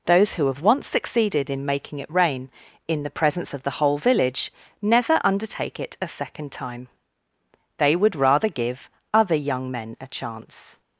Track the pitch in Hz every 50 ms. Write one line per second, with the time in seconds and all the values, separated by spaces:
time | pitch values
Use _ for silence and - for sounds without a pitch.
0 | _ - 175 180 208 - - - 147 135 131 135 156 196 254 285 - - - 269
1 | - - - 156 220 208 - 147 139 135 139 135 139 143 143 143 - - 151 143
2 | 135 - - 180 180 160 135 127 131 131 _ - - - _ _ _ - 160 151
3 | 143 143 _ - 165 151 - 180 - - - 135 - 143 - - 151 143 143 147
4 | - 247 254 202 131 127 131 - - - _ - - _ _ _ - 208 226 240
5 | 240 - 320 - - 196 190 196 214 - - - 131 135 _ - 139 - - _
6 | 180 160 - - 143 - _ - 120 139 - - 139 123 120 120 127 - _ _
7 | _ _ _ _ _ _ _ _ _ _ _ _ _ _ _ - 151 143 160 175
8 | 196 214 - 147 135 131 139 147 - - - - 117 120 127 - - - _ _
9 | _ _ - 220 220 180 170 151 143 143 131 127 131 127 131 120 110 110 113 _
10 | 131 131 - - 135 117 113 110 - - - - - - - _ _ _ _